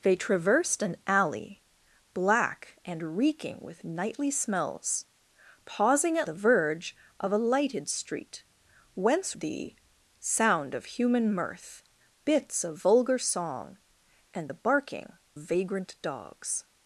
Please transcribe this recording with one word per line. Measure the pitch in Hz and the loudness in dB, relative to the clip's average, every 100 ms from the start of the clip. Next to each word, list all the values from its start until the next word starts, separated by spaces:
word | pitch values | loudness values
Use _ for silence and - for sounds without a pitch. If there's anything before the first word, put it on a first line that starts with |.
They | 196 | 4
traversed | 180 - 190 175 277 349 - | 2 2 2 4 4 2 -2
an | 202 165 | -2 -4
alley, | - 196 175 107 - 202 _ _ _ _ _ | 0 2 2 -2 -10 -16 _ _ _ _ _
black | - 185 226 190 - - - | 0 4 4 2 -4 -16 -16
and | - 170 160 170 | -10 -8 -6 2
reeking | 294 302 - - | 0 0 -10 -10
with | - 165 | -14 -12
nightly | 170 165 196 - 285 | -10 -6 -6 -2 -2
smells, | 277 - 190 151 - - - - _ _ _ - - | -2 -2 0 -2 -4 -4 -6 -6 _ _ _ -20 -20
pausing | - - 214 285 339 320 | -14 2 4 4 2 0
at | |
the | 285 | -2
verge | 160 208 233 151 156 - - - _ | 0 4 4 4 -2 -8 -16 -20 _
of | 196 | 0
a | 208 | 2
lighted | 233 269 285 151 147 | 2 2 0 -4 -6
street | - - - - - _ _ _ _ _ | -8 -6 -8 -10 -18 _ _ _ _ _
whence | - 196 320 370 | 0 2 2 -2
the | - 156 - - _ _ _ _ _ | -8 -8 -6 -10 _ _ _ _ _
sound | - - 220 170 139 | -4 2 4 2 0
of | 123 - | -6 -8
human | - 247 240 220 | -2 2 2 2
mirth, | 190 151 - - - _ _ _ _ - | 0 -2 -8 -18 -20 _ _ _ _ 2
bits | 302 285 - | 2 2 -6
of | 170 156 | -6 0
vulgar | 180 233 247 254 | 6 6 6 0
song, | - - 165 127 76 - _ _ _ _ _ | 0 -4 -4 -6 -10 -16 _ _ _ _ _
and | 185 147 | -10 -8
the | |
barking | - 220 277 277 - - - _ 147 | -4 2 2 0 -12 -12 -20 _ -18
vagrant | 156 175 185 196 185 - | -2 0 0 -4 -6 -8
dogs. | 165 131 87 - - - - _ | -6 -6 -12 -12 -8 -8 -8 _